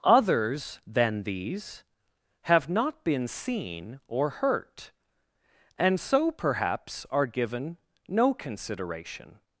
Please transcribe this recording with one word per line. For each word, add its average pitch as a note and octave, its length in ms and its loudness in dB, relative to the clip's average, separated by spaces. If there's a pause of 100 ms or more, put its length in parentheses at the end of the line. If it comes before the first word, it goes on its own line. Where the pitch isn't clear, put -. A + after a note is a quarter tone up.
Others D3+ 840 4
than A2 360 2
these G2+ 600 -6 (600)
have E3 240 4
not A3+ 360 -2
been C3 240 0
seen A#2 800 -8
or C3+ 220 0
hurt, - 640 -4 (840)
and F#3 220 2
so D#4 320 2
perhaps - 800 -2
are C#3 160 2
given B2 500 -4 (300)
no A#3+ 260 2
consideration. F#2+ 1080 -8 (180)